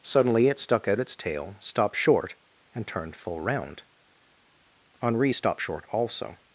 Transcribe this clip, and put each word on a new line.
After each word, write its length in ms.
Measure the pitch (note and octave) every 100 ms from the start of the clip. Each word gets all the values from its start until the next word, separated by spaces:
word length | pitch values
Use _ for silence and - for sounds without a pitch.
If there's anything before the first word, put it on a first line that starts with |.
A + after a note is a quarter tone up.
Suddenly 460 | - C#3 B2+ A2+ B2+
it 120 | C#3
stuck 280 | - A#2 -
out 120 | G#2+
its 160 | -
tail, 400 | - - D2+ D#2 G2+
stopped 360 | - - G#2
short, 400 | - - G#2+ - - _ _ _
and 140 | A#2+ G#2
turned 280 | - D#2+
full 240 | - - E2
round. 440 | F2 C3 C#2 - _ _ _ _ _ _ _ _ _ _ _ _
Henri 320 | A#2+ A#2 C3+
stopped 320 | B2 G#2+ E2+
short 240 | - D#2+ -
also. 440 | G#2+ A#2+ - - - _